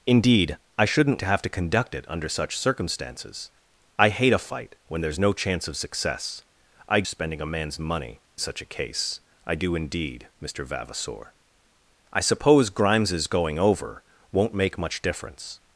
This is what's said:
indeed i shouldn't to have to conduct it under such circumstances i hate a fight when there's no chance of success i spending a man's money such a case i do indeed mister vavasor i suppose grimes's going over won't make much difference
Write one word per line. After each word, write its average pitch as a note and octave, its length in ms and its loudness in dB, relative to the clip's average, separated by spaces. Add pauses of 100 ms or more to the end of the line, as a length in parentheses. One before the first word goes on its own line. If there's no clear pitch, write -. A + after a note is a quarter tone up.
indeed A2+ 500 6 (200)
i A2 80 6
shouldn't C#3+ 360 2
to - 80 -4
have F#2+ 160 2
to - 80 -4
conduct F#2 440 -2
it C2 140 -10
under D#2 200 -6
such - 300 -4
circumstances - 920 -4 (480)
i G#2 100 8
hate A#2+ 240 4
a G2+ 60 4
fight - 380 -8 (120)
when D#2+ 140 -4
there's D#2 180 -2
no G2+ 140 4
chance - 340 -4
of D2+ 80 -8
success - 680 -6 (460)
i G#2 200 4
spending - 340 -6
a D2+ 60 -4
man's D#2 320 -6
money D#2 420 -6 (180)
such - 220 -8
a - 100 -16
case - 480 -6 (260)
i E2+ 120 -2
do F2 180 0
indeed D#2 540 -6 (120)
mister D2 240 -10
vavasor A#1 680 -10 (800)
i G2 80 0
suppose C3+ 480 6
grimes's G2 580 2
going D#2+ 320 0
over F2+ 460 2 (260)
won't G2+ 240 2
make G2 240 0
much E2+ 240 -6
difference - 560 -6 (160)